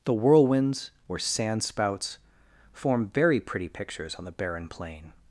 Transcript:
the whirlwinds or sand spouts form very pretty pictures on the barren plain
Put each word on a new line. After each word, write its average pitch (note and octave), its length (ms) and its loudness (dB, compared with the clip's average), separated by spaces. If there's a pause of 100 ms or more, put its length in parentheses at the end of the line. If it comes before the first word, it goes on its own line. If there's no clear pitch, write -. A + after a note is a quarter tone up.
the C3+ 100 0
whirlwinds C3+ 760 6 (180)
or F2 120 -6
sand A2 440 -2
spouts - 540 -2 (560)
form A#2+ 400 -2
very D3+ 260 2
pretty F2+ 300 -8
pictures - 460 -10
on F2+ 100 -14
the F2+ 60 -12
barren E2+ 360 -6
plain D#2+ 460 -14 (160)